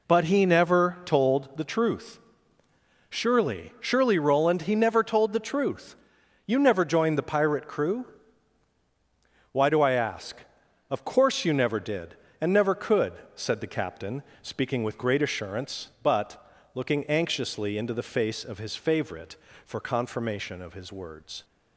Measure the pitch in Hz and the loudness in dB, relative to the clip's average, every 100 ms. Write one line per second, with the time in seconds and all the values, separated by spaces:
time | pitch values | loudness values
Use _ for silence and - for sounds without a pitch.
0 | - 175 165 202 190 170 175 180 180 175 | 4 2 4 2 6 4 4 4 2 -2
1 | - 147 131 139 139 - 151 - 226 107 | 0 2 4 0 -4 -10 -6 -2 0 -2
2 | - - _ _ _ _ _ _ _ _ | -8 -20 _ _ _ _ _ _ _ _
3 | _ - 226 247 160 92 - - - 254 | _ -2 2 2 2 -4 -10 -14 -2 2
4 | 262 185 147 147 165 180 156 214 226 226 | 4 4 4 4 4 2 0 2 4 2
5 | 220 220 214 214 - 285 240 107 - - | 2 2 2 -2 -4 -2 -2 -4 -14 -20
6 | _ _ _ _ - 254 277 190 165 165 | _ _ _ _ -2 4 4 4 4 2
7 | 160 147 - 151 151 143 - - 151 233 | 2 0 -2 0 2 0 -4 -4 -2 -2
8 | 247 - _ _ _ _ _ _ _ _ | -8 -18 _ _ _ _ _ _ _ _
9 | _ _ _ _ _ 135 139 151 139 127 | _ _ _ _ _ 2 4 4 4 2
10 | 110 87 - - - _ _ _ _ 135 | 0 -6 -16 -18 -20 _ _ _ _ -8
11 | - - 269 - 180 143 120 110 92 98 | 0 4 4 2 0 2 2 0 -4 -8
12 | 82 - _ _ 165 202 196 185 - 208 | -8 -18 _ _ 2 2 2 -2 0 2
13 | 101 82 - - - 113 107 - 92 - | 2 -6 -20 -10 -4 -4 -4 -6 -6 -6
14 | 98 135 - - - - 131 127 110 - | -10 -10 -12 -20 -14 -6 -4 -2 -4 -4
15 | 123 143 143 - 101 104 135 - - _ | 0 0 0 -4 -6 -8 -8 -12 -14 _
16 | 151 110 104 - - - _ 127 127 147 | 0 0 -2 -12 -20 -20 _ -10 -2 -2
17 | 135 151 165 - 123 - 104 104 117 117 | 0 0 0 -4 -6 -4 -4 -4 -4 -6
18 | - 127 110 - - 95 107 - - 160 | -4 -2 -2 -4 -12 -12 -10 -4 0 0
19 | - 82 82 - _ - _ 110 - 120 | -2 -10 -14 -20 _ -20 _ -10 -2 -2
20 | 120 127 117 101 - 90 87 90 90 98 | -2 -4 -4 -6 -8 -12 -12 -14 -14 -12
21 | 85 78 - - _ _ _ | -14 -16 -16 -18 _ _ _